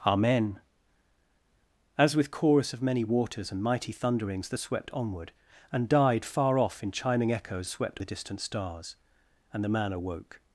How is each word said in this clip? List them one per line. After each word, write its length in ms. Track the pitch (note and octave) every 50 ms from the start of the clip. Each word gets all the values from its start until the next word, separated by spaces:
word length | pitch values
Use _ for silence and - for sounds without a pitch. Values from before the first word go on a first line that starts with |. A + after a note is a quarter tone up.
| -
Amen! 540 | G#2 G2 G2 G#2+ A#2+ C3 A#2+ A2 G#2 G2+ - _ _ _ _ _ _ _ _ _ _ _ _ _ _ _ _ _ _ _ _ _ _ _ _ _ _ _
as 180 | - C#3+ D3+ D3+
with 160 | D3+ C#3+ -
chorus 420 | - - - D3+ D3 C#3+ B2 - -
of 80 | A#2
many 220 | C3 C3 B2+ B2 A2+
waters 480 | G#2+ A#2+ A#2+ A#2+ A2+ - - G2 -
and 100 | G2 F#2+
mighty 300 | G#2 A#2 B2 A#2+ - -
thunderings 580 | A2 - - B2 A#2+ A2+ A2 G2 F#2+ F#2+ F#2+ -
the 80 | B2+
swept 320 | B2 - - B2+ - - - -
onward, 380 | C3 A#2+ G#2+ F#2+ E2+ E2 - _ _ _ _ - - - _
and 160 | - B2+ B2
died 380 | G#2+ D3 D3 C#3 C3 A#2+ A2+ -
far 320 | - - D3+ C3+ C3+ C3
off 260 | C3 A#2+ G2+ - - -
in 80 | G2+
chiming 400 | - - - B2+ B2 A#2+ A#2 A2+
echoes 380 | A#2 G#2 - - G2 F#2 F#2
swept 320 | - - - B2+ G2 - -
the 80 | G2
distant 340 | - - - - - G2+ F#2+
stars, 540 | - - - G#2+ F#2+ F2+ E2+ E2 E2 - - _ _ _ _ _ _ _ _ _ _ _
and 120 | - A2 G#2
the 40 | G#2
man 240 | G#2+ A2 G#2 G2
awoke. 480 | F#2+ F2+ F2 F#2 E2+ E2 - _ - - _ _